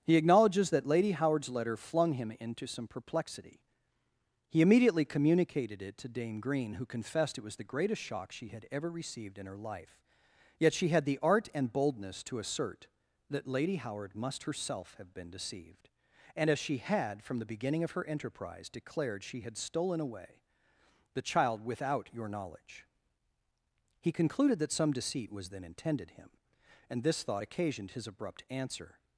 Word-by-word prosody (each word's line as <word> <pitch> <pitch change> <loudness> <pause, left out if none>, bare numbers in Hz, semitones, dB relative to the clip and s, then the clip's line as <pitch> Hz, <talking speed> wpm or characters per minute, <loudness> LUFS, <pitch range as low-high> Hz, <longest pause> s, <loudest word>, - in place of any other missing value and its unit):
He 165 - +7
acknowledges 190 +3 +8
that 135 - +3
Lady 180 +7 +5
Howard's 155 -5 +2
letter 115 -2 -2
flung 165 +7 +2
him 120 -5 -5
into 115 +2 -8
some 120 -2 -7
perplexity: - - -6 0.9
he 160 - +5
immediately 210 -3 +8
communicated 145 - +2
it 100 0 -10
to 135 - -10
Dame 115 -2 -6
Green, 125 -3 -2
who 130 - -6
confessed 140 +6 -1
it - - -9
was 105 -4 -10
the - - -9
greatest 200 +11 -1
shock - - -7
she 120 - -10
had 110 +1 -14
ever 145 +5 -3
received 120 - -9
in 100 - -11
her 95 +1 -12
life; 105 0 -11 0.6
yet 160 -1 +6
she 180 - +2
had 160 -3 +4
the 140 -2 0
art 200 +7 +5
and 135 -5 -1
boldness 115 -9 -1
to - - -6
assert, - - -4 0.4
that 140 -1 -4
Lady 140 +9 +1
Howard 105 - -8
must 130 +5 -5
herself 115 -11 -5
have 95 -3 -18
been 90 -2 -12
deceived: 90 0 -10 0.5
and 155 0 +3
as 150 - +5
she 145 -1 -2
had, 125 - -1
from 125 +2 -5
the 115 - -5
beginning 130 +9 -2
of 165 - -2
her 180 - -3
enterprise, 150 -7 -8
declared 100 -1 -5
she 125 +3 -8
had 115 -1 -11
stolen 170 - -1
away 135 -8 -8 0.7
the - - -3
child 110 -1 +2
without 135 +4 -2
your 115 -2 -8
knowledge, 100 -5 -11 1.1
he 170 - +2
concluded 230 - +3
that 150 - -1
some 155 -2 +3
deceit 125 -4 -3
was 100 -3 -9
then 95 -1 -12
intended 130 - -4
him; - - -22 0.6
and 120 - -4
this 160 0 +2
thought 100 0 -3
occasioned 110 - -3
his 115 +2 -8
abrupt 110 -2 -11
answer. 130 0 -7
130 Hz, 175 wpm, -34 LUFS, 105-160 Hz, 1.1 s, acknowledges